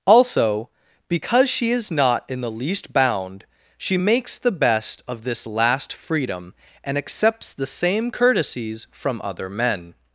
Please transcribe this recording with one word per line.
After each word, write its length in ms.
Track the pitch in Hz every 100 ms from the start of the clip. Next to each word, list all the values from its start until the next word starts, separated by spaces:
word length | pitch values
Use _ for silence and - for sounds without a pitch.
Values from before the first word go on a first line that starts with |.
Also, 640 | - 233 247 143 113 104 117 _ _ _ _
because 420 | 170 - 240 269
she 220 | - 233
is 180 | 247 214
not 340 | 151 131 120 -
in 120 | 127
the 100 | 120
least 420 | 110 139 196 -
bound, 520 | 135 131 104 92 95 - _ _ _
she 200 | - 185
makes 420 | 185 240 - -
the 140 | 247
best 500 | 175 131 110 - - -
of 160 | 120
this 240 | 120 117 113
last 460 | 107 117 135 -
freedom 640 | - - 156 120 90 90 _ _ _
and 160 | 143 139
accepts 560 | - - 220 220 -
the 120 | - 135
same 440 | - 180 208 233
courtesies 760 | - 247 220 - 127 110 110 -
from 300 | - 139 117
other 280 | 101 87 95
men. 460 | 101 120 98 85 - _